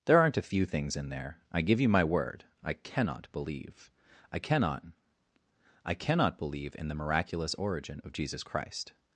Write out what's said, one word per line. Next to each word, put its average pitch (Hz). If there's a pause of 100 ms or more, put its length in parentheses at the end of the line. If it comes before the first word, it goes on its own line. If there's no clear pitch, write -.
There 160
aren't 160
a 98
few 95
things 71
in 71
there, 67 (120)
I 87
give 107
you 135
my 101
word, 78 (180)
I 76
cannot -
believe. 73 (400)
I 85
cannot 98 (1000)
I 87
cannot 143
believe 71
in 78
the 76
miraculous 78
origin 80
of -
Jesus 76
Christ. - (220)